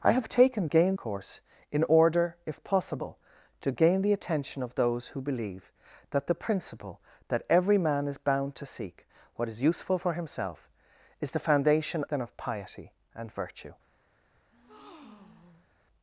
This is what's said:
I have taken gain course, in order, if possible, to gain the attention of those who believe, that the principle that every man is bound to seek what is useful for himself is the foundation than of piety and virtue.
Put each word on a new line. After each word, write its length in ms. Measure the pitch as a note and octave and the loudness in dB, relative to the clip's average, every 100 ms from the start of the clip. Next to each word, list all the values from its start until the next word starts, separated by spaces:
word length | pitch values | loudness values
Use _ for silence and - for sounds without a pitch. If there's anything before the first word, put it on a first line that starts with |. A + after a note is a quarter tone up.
I 100 | F#3+ | 4
have 140 | A#3+ - | 2 0
taken 400 | - C4 A#3+ | 4 4 4
gain 300 | E3 E3 F#3 | 2 4 4
course, 480 | F#3+ A#2 G2 - - _ _ _ | 0 -4 -6 -8 -14 _ _ _
in 120 | D3 | -2
order, 540 | D#3+ D#3+ E3 E3+ E3+ E3+ - | 4 6 6 4 -2 -4 -12
if 160 | - | -12
possible, 560 | - F#3+ - C3+ E3 - _ - _ _ | -2 0 0 -6 -8 -12 _ -20 _ _
to 100 | C#3+ | -4
gain 300 | B2 E3 F#3+ | 4 4 4
the 120 | G3+ | 2
attention 500 | G3 - D#3 C#3 - | 0 0 -4 -4 -6
of 100 | B2 | -6
those 360 | - A#2+ A#2+ - | 0 0 0 -4
who 120 | C#3 | -6
believe, 500 | C3+ B2+ G#2+ F#2 - _ - - _ | -4 -4 -4 -8 -16 _ -20 -20 _
that 140 | C#3+ | -4
the 100 | - | 0
principle 640 | E3 - G3 - A#2 G2+ F2 _ - _ | -2 0 -2 -2 -8 -12 -14 _ -20 _
that 160 | A#2 - | -4 2
every 280 | F3 F3+ G3+ | 2 4 2
man 300 | E3 C#3+ C#3+ | 4 0 -2
is 100 | C#3 | -2
bound 380 | - C#3 C#3 | -2 0 -2
to 100 | - | -6
seek 420 | C#3+ - F#2+ - _ - - | -6 -6 -6 -10 _ -20 -20
what 140 | - A#2 | -6 -6
is 140 | A2 | 2
useful 360 | C#3 E3+ - F#3 | 2 2 -2 -2
for 180 | F3+ | 0
himself 540 | E3 E3 - G2 E2 _ _ _ _ - _ | -4 -4 -4 -4 -8 _ _ _ _ -20 _
is 120 | C#3 | -4
the 80 | D3+ | -2
foundation 640 | - C#3+ C#3+ D3+ - D#3+ - | 2 4 4 2 0 -4 -4
than 140 | C#3 | -4
of 160 | A#2+ - | -6 -8
piety 560 | - G#2+ F#2+ - E2 _ _ | -8 -8 -10 -14 -16 _ _
and 180 | - A#2 | -12 -10
virtue. 400 | - F2+ - - - _ _ _ _ _ _ _ A#3+ A#3+ G#4+ C#4+ E4 A#3+ G#3 F3+ D#3+ F3 E3+ _ _ _ _ | -8 -8 -8 -16 -18 _ _ _ _ _ _ _ _ _ -20 -20 -20 -20 -20 -20 -20 -20 -20 _ _ _ _